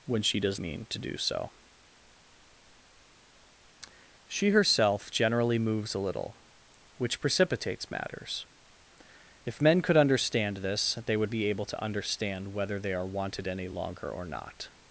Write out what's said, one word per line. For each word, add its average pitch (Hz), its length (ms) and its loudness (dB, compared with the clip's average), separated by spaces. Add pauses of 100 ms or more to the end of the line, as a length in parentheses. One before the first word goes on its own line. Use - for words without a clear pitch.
When 117 140 2
she 104 180 0
does 101 200 0
mean 95 300 -6
to - 80 -6
do - 200 -6
so, - 320 -4 (2750)
she - 220 2
herself 117 600 4
generally 117 480 4
moves 110 380 0
a 98 40 0
little, 90 360 -4 (640)
which 123 220 -2
precipitates - 680 0
matters. - 560 -8 (1000)
If 123 200 -2
men 165 200 6
could 160 140 4
understand 123 600 4
this, 98 480 -2
they 110 100 2
would 107 180 0
be 110 180 0
able 104 200 -2
to - 180 -6
understand 101 720 -4
whether 101 260 -2
they 98 140 -2
are 92 120 -2
wanted 98 420 -4
any 92 200 -4
longer 90 420 -6
or 87 160 -6
not. 62 440 -10 (200)